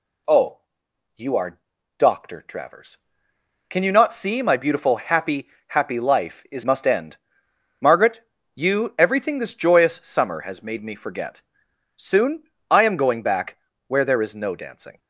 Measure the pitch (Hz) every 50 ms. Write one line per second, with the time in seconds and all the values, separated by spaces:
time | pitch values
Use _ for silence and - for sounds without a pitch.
0 | _ _ _ _ _ - 156 135 92 - - _ _ _ _ _ _ _ _ _
1 | _ _ _ _ 113 135 127 101 90 90 82 _ _ _ _ _ _ _ _ _
2 | 143 123 98 - - - 90 78 _ - - 87 67 - - - - - - _
3 | _ _ _ _ _ _ _ _ _ _ _ _ _ _ - 185 190 190 190 214
4 | 226 208 - - - 196 220 254 254 202 139 123 127 147 143 143 - 139 120 110
5 | - - 170 160 - - 147 139 - _ _ _ _ _ - 151 143 - 123 120
6 | 117 135 139 117 90 82 - - _ _ 139 127 110 127 135 123 - 135 120 90
7 | 80 78 - _ _ _ _ _ _ _ _ _ _ _ _ _ 131 143 165 175
8 | 208 233 226 - _ _ _ _ _ _ _ - 151 185 202 208 233 233 _ -
9 | 165 175 247 269 - 311 294 269 240 196 - - - 170 175 175 170 160 - -
10 | - - - 156 127 98 82 78 78 92 95 85 - 110 113 110 107 110 107 -
11 | - 110 90 92 82 - - - _ _ _ _ _ _ _ _ _ _ _ -
12 | - - 190 196 233 277 311 320 _ _ _ _ _ _ 156 196 220 220 196 147
13 | 135 127 120 113 104 113 98 92 90 - - _ _ _ _ _ _ _ 131 139
14 | 135 131 131 117 110 104 107 107 104 101 90 80 78 67 64 - - 60 - _
15 | _